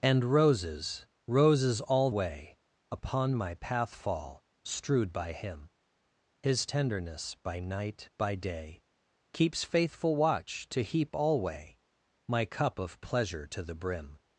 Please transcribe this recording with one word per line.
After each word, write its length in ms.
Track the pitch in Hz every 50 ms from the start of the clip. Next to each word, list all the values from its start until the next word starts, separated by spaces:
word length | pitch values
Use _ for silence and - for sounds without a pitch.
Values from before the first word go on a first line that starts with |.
| -
And 200 | 131 131 131 120
roses, 800 | 123 135 151 156 151 135 98 87 82 78 76 78 - - - - _ _ _ _
roses 520 | - 117 135 151 156 151 135 131 127 120 107
all 300 | 107 - 135 131 135 135
way, 500 | 107 104 92 85 76 71 76 - - _ _ _ _ _ _ _
Upon 440 | 131 - - - - 135 131 135 135
my 200 | 120 98 87 85
path 400 | - - - 127 120 117 - -
fall, 480 | - - 107 90 78 73 65 - - _ _ _ _ _
strewed 480 | - - - - - 143 123 110 90
by 200 | 87 92 82 85
him; 360 | 82 - - 101 82 76 73 - _ _ _ _ _ _ _ _ _ _ _ _ _ _
His 240 | - 135 131 123 -
tenderness 720 | - - 143 143 127 107 95 87 85 80 78 - - -
by 240 | _ _ 92 87 90
night, 500 | 90 92 95 98 104 107 104 - - - _
by 180 | - 107 101 104
day, 460 | 92 90 95 87 80 78 78 82 - _ _ _ _ _ _ _ _ _ _ -
Keeps 300 | - 160 170 - - -
faithful 520 | - - 170 170 160 - - - 165 156
watch 520 | 147 151 160 139 87 - - - - - _
to 120 | - 135 113
heap 320 | - - 160 147 - -
alway 600 | - 147 156 156 127 95 87 78 76 76 - - _ _ _ _ _ _ _ _ _ _
My 180 | - 120 117 113
cup 340 | - - - 151 135 - -
of 200 | 95 87 - _
pleasure 460 | - - - 123 113 95 - 78 73
to 140 | 73 - 101 87
the 120 | 80 85
brim. 440 | 82 92 92 90 85 76 71 73 - _ _ _